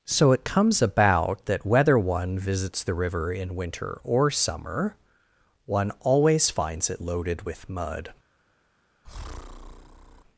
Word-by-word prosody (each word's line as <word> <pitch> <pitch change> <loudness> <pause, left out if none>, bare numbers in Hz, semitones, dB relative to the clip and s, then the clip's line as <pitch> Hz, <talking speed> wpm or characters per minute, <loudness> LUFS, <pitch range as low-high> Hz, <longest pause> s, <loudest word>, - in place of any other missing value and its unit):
So 145 -5 +5
it 130 0 +2
comes 210 +2 +3
about 95 -2 +3
that - - -3
whether 130 +6 +5
one 90 -2 -2
visits 95 -1 -4
the 100 - -3
river 90 -1 -3
in 90 -1 -7
winter 90 -2 -8
or 135 +5 +2
summer 205 +7 -2 0.7
one 100 0 -1
always 150 +4 +4
finds 80 +2 -2
it - - -8
loaded 85 -1 -5
with - - -11
mud. - - -8
95 Hz, 120 wpm, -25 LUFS, 90-130 Hz, 0.7 s, So